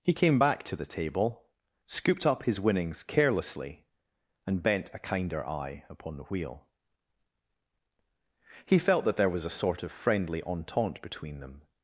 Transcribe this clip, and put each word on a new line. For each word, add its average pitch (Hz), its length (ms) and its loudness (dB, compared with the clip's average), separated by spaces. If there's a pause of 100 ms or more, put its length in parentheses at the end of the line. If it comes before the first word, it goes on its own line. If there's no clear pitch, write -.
He 175 100 2
came 160 260 6
back 139 260 4
to - 120 -4
the 78 100 -8
table, 90 600 -2 (400)
scooped - 400 0
up 139 180 2
his 101 160 0
winnings 92 440 0
carelessly 92 840 0 (640)
and 95 160 -2
bent 101 300 0
a 92 60 -12
kinder 85 460 -4
eye 71 440 -6
upon 78 280 -10
the 67 60 -12
wheel. 80 420 -6 (2000)
He 190 120 6
felt 180 280 2
that 107 120 2
there 98 120 4
was 87 160 -2
a 82 40 -4
sort - 340 -2
of 87 80 -8
friendly 87 520 0
entente 87 580 -4
between 73 380 -10
them. 69 240 -16 (200)